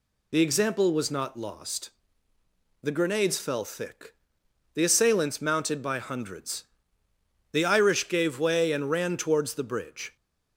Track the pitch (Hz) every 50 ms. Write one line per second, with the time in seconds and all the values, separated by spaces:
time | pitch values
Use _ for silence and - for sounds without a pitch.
0 | _ _ _ _ _ _ - 156 165 151 139 180 208 220 214 202 196 180 160 156
1 | 147 - 147 139 135 127 - 117 110 104 85 - - - - - - - _ _
2 | _ _ _ _ _ _ _ _ _ _ _ _ _ _ _ _ - 147 147 156
3 | 175 175 208 214 202 185 - - - 151 131 113 107 - - - 113 - - _
4 | - - _ _ _ _ _ _ _ _ _ _ _ _ _ 147 160 - - -
5 | 226 233 220 190 156 147 - - 147 151 156 160 151 - 151 143 123 139 131 127
6 | - - 135 127 113 98 92 76 - - - - - _ _ _ _ _ _ _
7 | _ _ _ _ _ _ _ _ _ _ - 151 165 175 196 214 208 202 170 -
8 | - - 175 170 165 160 131 127 156 165 165 170 170 160 151 143 143 139 156 170
9 | 180 180 175 - - 156 156 151 147 135 - - 135 110 123 110 85 73 - -
10 | - - _ _ _ _ _ _ _ _ _